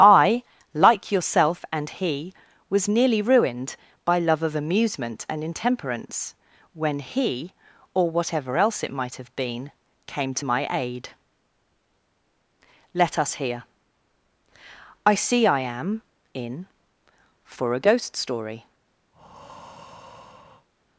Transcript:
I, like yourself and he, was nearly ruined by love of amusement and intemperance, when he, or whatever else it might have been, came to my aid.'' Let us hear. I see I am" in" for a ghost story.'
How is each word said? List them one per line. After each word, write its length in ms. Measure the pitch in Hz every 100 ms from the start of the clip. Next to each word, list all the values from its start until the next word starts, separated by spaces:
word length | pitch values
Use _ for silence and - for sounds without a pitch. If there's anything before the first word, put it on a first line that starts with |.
I, 400 | 208 180 160 240 - _ _
like 380 | 151 190 220 -
yourself 520 | 196 - 190 156 180 -
and 160 | 156 147
he, 460 | - 185 143 170 - _ _ _
was 180 | 196 190
nearly 320 | 214 254 220
ruined 540 | 208 262 151 123 135 - - _
by 140 | - 175
love 240 | 165 156
of 140 | 160
amusement 720 | 151 151 196 226 - 117 110 -
and 140 | 156
intemperance, 920 | 156 165 240 - 139 117 - - - - _ _ _
when 260 | 160 151 143
he, 540 | 135 262 240 123 170 _ - _ _
or 160 | 185 170
whatever 480 | 160 170 160 127 135
else 260 | 214 -
it 80 | -
might 260 | 135 123 -
have 160 | 123
been, 360 | - 127 120 143 _ _ _ -
came 260 | - 135
to 120 | 131
my 240 | 139 123 147
aid.'' 380 | 160 123 123 - - _ _ _ _ _ _ _ _ _ _ _ _ _ _ _ _ _
Let 240 | 180 170 -
us 160 | 143
hear. 300 | - 131 120 - _ _ _ _ _ _ _ _ _ - - - -
I 100 | 214
see 320 | 202 - 240 214
I 140 | 139
am" 420 | 127 120 165 220 _ _ _
in" 320 | 131 120 139 190 _ _ _ _ _ _ _
for 300 | _ - 123
a 60 | 123
ghost 360 | 196 240 - -
story.' 520 | - 117 110 113 _ _ _ _ _ _ - - - - - - - - - - - - - - _ _ _